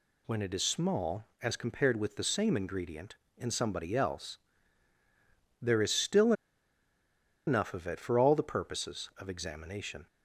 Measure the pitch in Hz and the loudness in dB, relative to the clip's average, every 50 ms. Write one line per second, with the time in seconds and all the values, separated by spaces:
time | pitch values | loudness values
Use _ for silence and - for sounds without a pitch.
0 | _ _ _ _ _ - 117 107 101 92 98 87 - - - - 165 190 185 113 | _ _ _ _ _ -4 -4 -2 -2 -2 -2 0 0 0 0 0 0 0 0 0
1 | 87 80 87 107 107 _ _ _ - 120 - - - 120 - - 143 131 120 107 | -2 -2 -4 -6 -8 _ _ _ -4 -4 -4 -2 -4 -6 0 4 4 4 4 2
2 | 107 101 - - 98 - - - 208 226 165 107 95 90 95 95 87 82 80 78 | -2 -4 -2 -2 -2 -2 0 2 2 2 2 0 0 -2 -4 -6 -6 -6 -8 -12
3 | 90 113 - _ _ _ _ - 151 120 104 - 127 110 92 85 80 82 104 131 | -12 -14 -16 _ _ _ _ -8 -6 -4 -2 0 -2 0 -2 -4 -4 -2 0 0
4 | 127 82 69 - - - - _ _ _ _ _ _ _ _ _ _ _ _ _ | 0 0 -2 -6 -10 -16 -16 _ _ _ _ _ _ _ _ _ _ _ _ _
5 | _ _ _ _ _ _ _ _ _ _ _ _ 123 120 117 110 104 98 - - | _ _ _ _ _ _ _ _ _ _ _ _ 2 4 4 4 4 2 2 -2
6 | - - - 202 214 240 220 - _ _ _ _ _ _ _ _ _ _ _ _ | -2 4 6 6 6 6 4 2 _ _ _ _ _ _ _ _ _ _ _ _
7 | _ _ _ _ _ _ _ _ _ 165 135 107 95 - - 92 82 85 82 - | _ _ _ _ _ _ _ _ _ 2 2 2 2 0 -6 -8 -6 -6 -6 -6
8 | - - 120 120 123 139 151 151 131 - - 101 87 - - - - - 76 - | -2 2 4 6 6 6 6 4 0 -2 -2 -4 -4 -2 -6 -8 -6 -8 -10 -12
9 | - - _ - 101 95 92 87 85 85 78 80 80 82 98 104 90 - - 76 | -12 -14 _ -12 -10 -10 -8 -6 -8 -8 -8 -10 -12 -10 -10 -8 -8 -10 -12 -12
10 | 76 _ _ _ | -16 _ _ _